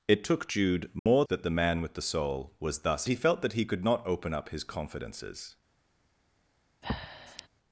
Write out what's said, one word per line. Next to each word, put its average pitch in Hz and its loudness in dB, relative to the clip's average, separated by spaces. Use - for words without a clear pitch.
It 104 6
took - 0
Jude 90 2
more 123 4
that 90 0
the 87 0
man 85 2
with 80 -6
the - -8
soul 69 -2
was 76 -2
thus 76 0
he 123 0
felt 165 2
that 117 0
he 110 0
could 95 -2
not 117 2
open 85 -2
up 73 -6
his 78 -8
confidences. - -10